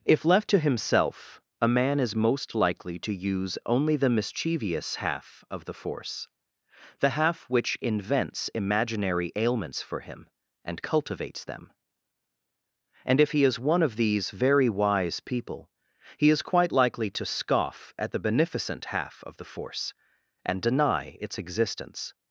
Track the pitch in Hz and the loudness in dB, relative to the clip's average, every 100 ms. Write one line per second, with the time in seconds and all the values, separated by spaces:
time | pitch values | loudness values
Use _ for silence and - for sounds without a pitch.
0 | - 156 160 185 - 190 147 120 - 110 | 4 4 6 4 4 4 4 0 2 2
1 | 78 - - - _ _ 117 123 131 143 | 2 -2 -20 -20 _ _ 2 4 2 0
2 | 120 107 113 135 - 117 90 90 90 87 | 0 2 2 2 -4 0 0 0 -8 -8
3 | 110 95 98 95 95 - - 123 151 151 | -6 -4 -2 -2 -2 -6 0 0 2 2
4 | 131 113 - - 165 165 104 80 - - | 2 2 -2 -4 -4 -2 -2 -4 -4 -4
5 | 92 69 - - _ 92 87 - 85 73 | -4 -4 -10 -20 _ -10 -10 -8 -8 -8
6 | - - - _ _ _ _ - - _ | -10 -14 -16 _ _ _ _ -20 -20 _
7 | 139 131 156 170 - 123 117 - 117 107 | -2 2 0 0 0 0 0 -4 -2 -2
8 | 98 135 92 - - 110 101 104 110 110 | 0 0 0 -6 -6 -4 0 0 0 -2
9 | 98 90 87 104 117 123 76 - - 73 | 0 0 -2 -2 0 0 -4 -8 -8 -8
10 | 73 71 - _ _ _ - 85 - 156 | -8 -16 -18 _ _ _ -10 -8 -2 -2
11 | - 85 76 - - 60 87 _ _ _ | -2 -6 -6 -8 -12 -12 -14 _ _ _
12 | _ _ _ _ _ _ _ _ _ _ | _ _ _ _ _ _ _ _ _ _
13 | - 135 147 151 135 117 135 175 151 110 | 0 4 4 4 2 2 0 2 2 2
14 | 110 104 - 92 127 143 127 98 104 101 | 2 2 -2 0 4 4 4 4 2 2
15 | 87 - - 123 113 78 82 _ _ _ | 0 -4 -6 -6 -6 -12 -12 _ _ _
16 | - - 147 151 - 180 175 135 123 - | -20 2 4 4 2 2 4 4 2 0
17 | 107 - 98 - - 123 73 - - - | -4 -4 -6 -6 0 0 0 -6 -18 -8
18 | 107 104 107 117 170 113 - 80 - 95 | -6 -2 0 2 0 -2 -6 -8 -6 -6
19 | 71 - - - - - - - - _ | -6 -12 -16 -14 -12 -10 -10 -8 -10 _
20 | _ _ _ _ - 95 117 131 143 80 | _ _ _ _ -4 -2 0 2 2 0
21 | 69 78 107 - 85 90 110 - 65 - | -4 -10 -10 -8 -6 0 0 -2 -10 -10
22 | - _ _ | -14 _ _